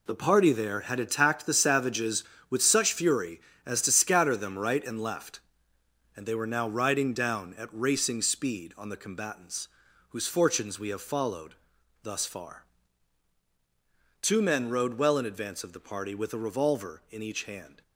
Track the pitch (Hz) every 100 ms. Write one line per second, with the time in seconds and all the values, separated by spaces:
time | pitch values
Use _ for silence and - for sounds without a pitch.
0 | - - 147 202 180 113 107 104 - 123
1 | 117 - 147 151 - - 147 139 127 110
2 | 113 104 - - _ 127 - 220 208 -
3 | 170 127 87 85 - _ 135 123 - -
4 | - 180 156 113 101 95 107 139 123 113
5 | 110 92 - - _ _ _ _ _ _
6 | _ - 101 113 110 120 113 110 127 139
7 | 135 120 120 110 90 92 110 110 131 139
8 | - 117 104 - 139 104 85 - 104 98
9 | 104 92 107 - - - - _ _ _
10 | _ 120 - 175 170 - 107 95 104 98
11 | - 143 127 90 78 - _ _ _ _
12 | 107 98 - 95 82 - _ _ _ _
13 | _ _ _ _ _ _ _ _ _ _
14 | _ _ - 220 196 143 120 123 123 113
15 | 147 147 117 98 101 90 95 87 - 101
16 | 98 101 107 113 110 123 147 135 95 78
17 | _ 110 107 104 - 101 78 - _